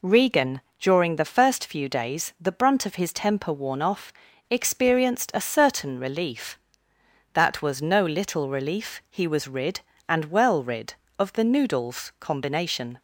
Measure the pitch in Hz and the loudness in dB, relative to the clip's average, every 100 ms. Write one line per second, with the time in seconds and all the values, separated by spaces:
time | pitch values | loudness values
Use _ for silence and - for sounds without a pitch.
0 | 185 226 262 160 131 135 _ _ 196 185 | 6 6 6 2 0 -4 _ _ 4 6
1 | 170 160 156 - 262 247 - 156 139 131 | 4 0 0 4 4 2 -6 -6 -2 -2
2 | 117 151 - _ 175 - 262 277 202 - | -4 -6 -8 _ -6 2 2 4 -2 -4
3 | 175 - 208 208 - 143 135 135 165 202 | -4 0 0 0 -2 -4 -4 -2 -2 -2
4 | - - - _ _ 240 - - 254 247 | -10 -20 -20 _ _ -2 -2 2 4 4
5 | 254 240 - - - - 285 - 143 127 | 2 -2 -4 -4 0 4 4 4 -8 -6
6 | 131 139 170 113 - - _ _ _ _ | -6 -4 -6 -6 -12 -16 _ _ _ _
7 | _ _ _ 151 165 - 147 131 151 202 | _ _ _ 2 2 0 -6 -4 2 2
8 | 175 151 196 165 139 135 139 196 - - | 2 -2 -4 -4 -4 -4 -4 -6 -8 -16
9 | _ - 175 151 139 131 143 190 _ _ | _ -4 0 -2 -2 -4 -6 -6 _ _
10 | - 160 151 190 247 165 123 117 110 - | -4 -4 0 2 2 2 -2 -8 -10 -18
11 | _ - 202 - 226 269 262 131 120 - | _ -4 -2 2 2 2 2 -2 -4 -10
12 | - _ - 143 139 151 175 - 120 123 | -14 _ -6 -4 -2 -4 -4 -6 -8 -8